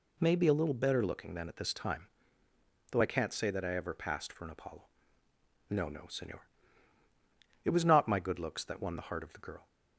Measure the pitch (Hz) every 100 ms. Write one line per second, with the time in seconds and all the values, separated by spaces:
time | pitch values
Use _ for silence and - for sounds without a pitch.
0 | _ _ 165 175 165 147 160 127 135 131
1 | 98 - 87 87 82 - 90 - 104 -
2 | - _ _ _ _ _ _ _ _ 123
3 | 110 - 107 - 107 95 90 90 85 80
4 | - 78 - - 82 80 - - - _
5 | _ _ _ _ _ _ _ 104 78 73
6 | 80 - - - - _ _ _ _ _
7 | _ _ _ _ _ _ - 170 170 156
8 | - 98 90 85 82 - - 85 95 85
9 | - 82 80 - - 87 - _ _